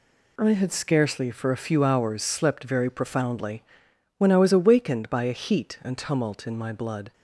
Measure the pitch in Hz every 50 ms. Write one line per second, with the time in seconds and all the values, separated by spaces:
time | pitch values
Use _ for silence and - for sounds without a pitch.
0 | _ _ _ _ _ _ _ - 214 214 220 190 196 170 - - - - 165 156
1 | 151 139 - - 131 120 110 - - 131 131 - - - 165 147 139 135 135 127
2 | 117 110 110 107 - - - - 165 151 - - - 120 135 127 123 127 123 -
3 | 127 - - 135 127 123 120 107 107 104 107 113 _ _ - _ _ _ _ _
4 | _ _ _ _ 202 190 190 185 190 180 196 185 170 190 240 247 - - 131 113
5 | 110 - - 123 120 123 120 - - - 220 160 107 _ - - - 127 127 -
6 | - - 147 131 120 107 101 - - 117 113 113 113 113 110 104 120 113 110 104
7 | 101 104 _ _